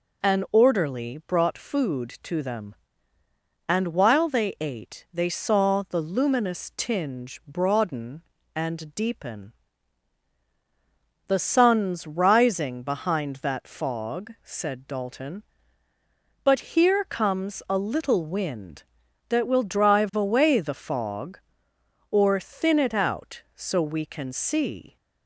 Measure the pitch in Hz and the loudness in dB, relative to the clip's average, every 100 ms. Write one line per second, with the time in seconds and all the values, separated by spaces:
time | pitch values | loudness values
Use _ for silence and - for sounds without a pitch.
0 | _ _ 196 190 190 214 254 214 151 127 | _ _ 2 2 4 6 6 4 -2 -2
1 | 117 143 - 175 170 - - 285 240 135 | -6 -8 -2 2 2 -2 -4 -2 0 -2
2 | 120 - - 165 131 117 104 - _ _ | -6 -10 -6 -4 -4 -6 -10 -16 _ _
3 | _ _ _ _ _ _ - 180 185 165 | _ _ _ _ _ _ -2 0 0 4
4 | 202 285 330 254 208 - 156 120 98 - | 6 6 2 0 -2 -4 -6 -6 -12 -18
5 | _ 170 175 - - 208 196 196 196 170 | _ -4 -2 -2 0 2 4 0 -2 -4
6 | 156 196 285 262 196 175 - - - 214 | -2 0 0 0 -2 -6 -10 -8 -4 -2
7 | 147 127 123 - - 156 185 214 202 123 | -2 -6 -10 -14 -10 -2 2 2 0 -4
8 | 117 151 _ _ _ 160 160 165 156 - | -8 -12 _ _ _ -4 -4 -4 -8 -4
9 | 220 233 131 107 95 _ _ _ _ _ | -4 -4 -10 -10 -14 _ _ _ _ _
10 | _ _ _ _ _ _ _ _ _ _ | _ _ _ _ _ _ _ _ _ _
11 | _ _ _ 190 - - 240 226 196 175 | _ _ _ -2 2 4 6 4 0 -4
12 | 160 156 180 220 247 175 139 123 127 143 | -6 2 4 6 4 0 -4 -4 -6 -4
13 | - 160 147 135 143 131 - - 147 117 | -2 -2 -2 -4 -4 -6 -10 -6 -4 -4
14 | 110 151 214 226 - - 156 131 135 135 | -6 -8 -10 -20 -14 -8 -6 -8 -8 -8
15 | 127 - 135 190 _ _ _ _ _ _ | -8 -8 -10 -10 _ _ _ _ _ _
16 | _ _ _ _ - 269 - 330 349 392 | _ _ _ _ 2 2 2 4 4 4
17 | 392 - 214 190 190 - - 196 202 277 | -2 0 0 0 -4 -8 -2 -2 0 -2
18 | 302 202 156 190 180 117 92 71 _ _ | 2 0 0 -4 -4 -6 -10 -16 _ _
19 | _ _ _ 240 233 254 202 202 208 202 | _ _ _ -2 2 0 0 2 6 6
20 | 214 214 202 233 311 254 147 131 - 135 | 2 -2 0 2 4 2 0 -8 -4 -2
21 | 107 101 147 190 _ _ _ _ _ _ | -2 -4 -8 -12 _ _ _ _ _ _
22 | _ 208 202 196 - - 320 302 262 214 | _ 2 4 2 -4 -2 2 2 2 0
23 | 160 98 - - _ - - 190 151 156 | 0 -2 -10 -20 _ -12 -2 0 0 -4
24 | 156 - 131 127 - 311 254 101 - _ | -6 -8 -8 -6 -2 -2 -2 -6 -14 _
25 | _ _ | _ _